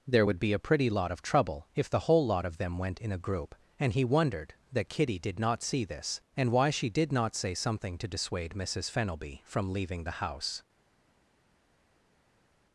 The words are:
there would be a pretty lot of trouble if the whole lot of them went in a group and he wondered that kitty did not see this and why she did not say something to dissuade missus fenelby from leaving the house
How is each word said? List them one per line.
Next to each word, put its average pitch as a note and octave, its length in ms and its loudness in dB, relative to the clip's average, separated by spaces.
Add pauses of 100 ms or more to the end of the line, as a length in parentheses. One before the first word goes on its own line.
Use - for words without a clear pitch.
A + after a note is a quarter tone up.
there A#2 180 6
would G2+ 160 4
be G#2 140 2
a G2+ 60 2
pretty C#3+ 300 4
lot F#2+ 220 0
of F2 120 -6
trouble E2+ 520 2
if D3 160 0
the A2+ 100 2
whole D#3+ 240 6
lot F#2 200 2
of E2+ 120 -4
them F2 220 -2
went F#2 220 -2
in A2+ 100 -4
a F#2+ 80 -2
group F2+ 360 -4 (240)
and B2+ 140 2
he C3 120 2
wondered A#2+ 500 0 (160)
that A#2 180 0
kitty A#2 300 0
did F#2 200 -4
not A2+ 240 0
see C3 220 -2
this - 360 -8 (160)
and B2+ 140 2
why C3 200 4
she C#3 180 -2
did D3+ 220 0
not A#2 240 0
say F#2+ 180 -2
something G2+ 460 -4
to - 80 -6
dissuade F2 480 -4
missus F#2 340 -4
fenelby D#2+ 560 -4
from F#2+ 280 -2
leaving F2+ 320 -4
the E2+ 140 -8
house - 440 -6 (2000)